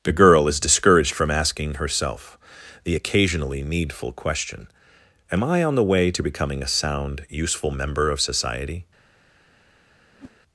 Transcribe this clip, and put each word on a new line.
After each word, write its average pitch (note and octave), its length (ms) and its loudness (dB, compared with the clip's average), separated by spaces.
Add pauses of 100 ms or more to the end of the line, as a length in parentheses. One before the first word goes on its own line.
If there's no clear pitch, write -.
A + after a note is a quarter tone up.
The - 100 0
girl D#2+ 340 8
is D2 120 -2
discouraged D#2+ 540 4
from D#2 160 -2
asking D2+ 460 -2
herself C#2+ 640 -6 (460)
the F2 100 0
occasionally D#2 680 0
needful D2 520 -4
question: - 560 -8 (600)
Am F#2+ 140 0
I F3 180 0
on D3+ 140 0
the A#2+ 80 4
way F#2 260 4
to D#2+ 140 -4
becoming C#2 400 -4
a C2+ 40 -6
sound, C#2 600 -4
useful - 420 -4
member C#2+ 400 -2
of C#2+ 120 -4
society? C#2+ 640 -6 (1700)